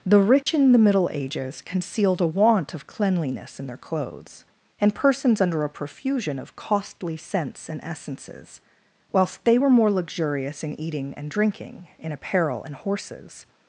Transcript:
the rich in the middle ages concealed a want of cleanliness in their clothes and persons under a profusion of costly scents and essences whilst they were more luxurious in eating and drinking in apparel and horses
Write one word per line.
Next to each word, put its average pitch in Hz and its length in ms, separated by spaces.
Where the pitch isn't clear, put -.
the 202 160
rich 247 360
in 277 160
the 240 80
middle 196 340
ages 135 480
concealed 185 600
a 170 60
want 196 460
of 151 140
cleanliness 170 720
in 139 80
their 127 100
clothes 98 680
and 208 160
persons 254 440
under 165 240
a 147 60
profusion 160 680
of 127 160
costly 190 600
scents - 540
and 156 140
essences - 760
whilst 185 320
they 233 140
were 269 160
more 226 200
luxurious 147 720
in 151 160
eating 147 380
and 147 140
drinking 196 560
in 160 120
apparel 151 520
and 143 140
horses - 680